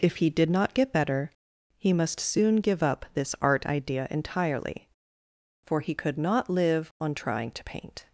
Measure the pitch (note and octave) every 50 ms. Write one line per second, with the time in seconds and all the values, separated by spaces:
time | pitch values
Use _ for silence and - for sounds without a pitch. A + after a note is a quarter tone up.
0 | - E3+ - - F3 D#3+ D3+ D#3+ E3 D#3+ F3 F#3 G3+ - - B3 C4 C4 - D#3+
1 | D3 C#3 C3+ C3+ C#3+ - _ _ _ _ _ _ _ _ _ _ - F#3+ F3+ E3+
2 | E3 D#3+ - - - - - - G#3+ A3 A3 G#3+ G3+ G#3+ G3 D#3+ E3+ C#3+ - -
3 | - - - C#3+ C#3 - - - - C#3 C#3 C3+ - - D3 D3 C3+ - C3 C3
4 | C3 - - D3+ D3+ - - F#3 F3+ D#3+ C#3 A#2+ - - - - - _ _ _
5 | _ _ _ _ _ _ _ _ _ _ _ _ _ - D#3+ D3+ D3+ - D3+ -
6 | - D#3 C#3 D3+ D3+ F3 G#3+ B3+ - - F3+ F3+ F3 E3 D#3+ D#3+ D#3+ - _ _
7 | - D3+ D3 - - C3+ G#2+ A2 A#2 A#2 - - - - - - - - _ -
8 | - _